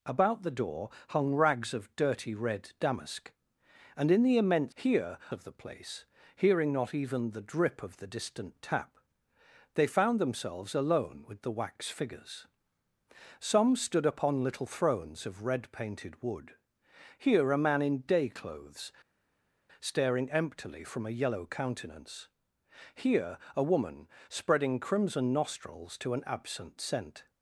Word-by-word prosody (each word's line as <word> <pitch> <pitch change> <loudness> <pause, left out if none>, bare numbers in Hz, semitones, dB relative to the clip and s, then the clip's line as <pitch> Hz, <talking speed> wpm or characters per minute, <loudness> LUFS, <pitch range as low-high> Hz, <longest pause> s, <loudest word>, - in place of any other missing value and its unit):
About 205 +3 +3
the 170 -3 -3
door 125 - -4 0.2
hung 140 -2 +2
rags 140 -7 +4
of 110 -3 -7
dirty 130 -6 0
red 110 -2 -4
damask. - - -3 0.6
And 145 +2 +2
in 190 +7 +8
the 250 -1 +6
immense 175 -10 +3
here 260 - +1
of - - -7
the - - -13
place, - - -12 0.3
hearing 175 -6 +5
not 130 -1 -1
even 130 -5 -2
the 110 0 -9
drip 160 - 0
of - - -11
the - - -12
distant - - -8
tap, - - -3 0.8
they 150 -3 +5
found 215 +4 +4
themselves 100 - -3
alone 140 - +1
with 105 -1 -15
the 125 - -3
wax 115 +1 -5
figures. - - -8 0.9
Some 225 +4 +5
stood 175 -10 +1
upon 145 -3 +2
little 130 - -2
thrones 80 0 -1
of 105 +3 -9
red 130 -2 -2
painted 105 -3 -9
wood, - - -7 0.6
here 135 - +5
a 140 - +4
man 145 -1 +4
in 140 -1 +1
day 140 -1 +2
clothes, 70 0 -11 0.9
staring 130 0 +1
emptily 155 -2 -3
from 115 -3 -6
a 115 +1 -5
yellow 120 -10 -1
countenance, 130 -3 -7 0.7
here - - +1 0.2
a 135 - +2
woman 105 - 0 0.2
spreading 135 -4 +2
crimson 170 -11 +1
nostrils 150 +2 -3
to - - -3
an - - -3
absent - - -7
scent. - - -5
135 Hz, 140 wpm, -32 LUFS, 115-160 Hz, 0.9 s, in